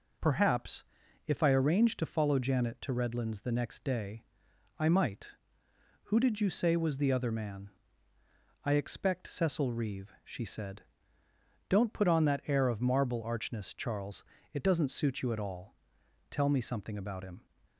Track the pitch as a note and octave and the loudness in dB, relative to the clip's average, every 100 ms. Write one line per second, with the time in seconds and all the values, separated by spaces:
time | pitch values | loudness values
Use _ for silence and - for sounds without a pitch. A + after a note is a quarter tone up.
0 | _ _ D#3 C3 G3 B2 - - - _ | _ _ 0 2 2 2 -2 -10 -12 _
1 | _ _ - C#3+ D3 C3+ C3+ F3+ A3+ - | _ _ -6 2 4 4 4 4 2 2
2 | D#3 - D3 C#3 B2+ C3 A#2+ A2+ - B2 | -4 0 2 2 2 0 0 -4 -4 -2
3 | A#2+ A#2 A2+ G#2+ B2+ A#2+ A#2+ - C3+ A#2+ | -2 -2 -4 -4 -2 -2 -2 -6 -4 -4
4 | G2+ A2+ _ _ _ _ _ - D#3+ F3+ | -4 -10 _ _ _ _ _ -2 2 4
5 | C#3 F#2+ - - _ _ _ _ _ _ | 2 -4 -16 -20 _ _ _ _ _ _
6 | - A3 B3+ G#3+ G3+ - F3 E3+ E3 C#3 | 0 2 2 2 -2 0 0 2 0 0
7 | C#3+ B2+ A#2+ A2+ G#2+ G2 G2+ _ _ _ | 2 2 0 -2 -4 -8 -12 _ _ _
8 | _ _ _ _ _ _ C#3+ D3 D3 - | _ _ _ _ _ _ 0 0 0 -2
9 | G3 F3+ - - D#3+ - C3 A#2 A2 G2 | -2 -2 -6 -2 0 0 0 0 -2 -4
10 | G2 - - - A2 - G2 G2 _ _ | -10 -18 -14 -8 -6 -4 -6 -10 _ _
11 | _ _ _ _ _ _ _ G3+ A#3 - | _ _ _ _ _ _ _ 2 2 2
12 | F#3+ E3 D3+ C#3+ - C#3 C3 G#2+ B2 C3 | 2 4 4 2 0 2 2 2 2 2
13 | C3 A#2+ A2 A#2 - A2 G2+ - B2+ G#2 | 2 -2 -2 -4 -4 -6 -8 -6 -4 -4
14 | G2 G2+ - - _ C#3+ F#3+ E3+ C#3+ - | -4 -10 -14 -20 _ -2 0 2 0 2
15 | C#3+ - B2 G#2+ G2+ F2+ F#2+ _ _ _ | 0 0 -4 -2 -4 -6 -12 _ _ _
16 | _ _ _ - C#3+ C#3 - A2+ - G#2 | _ _ _ 0 2 2 0 -4 -4 -6
17 | G2 F#2+ F#2+ F2+ _ _ _ | -6 -6 -8 -12 _ _ _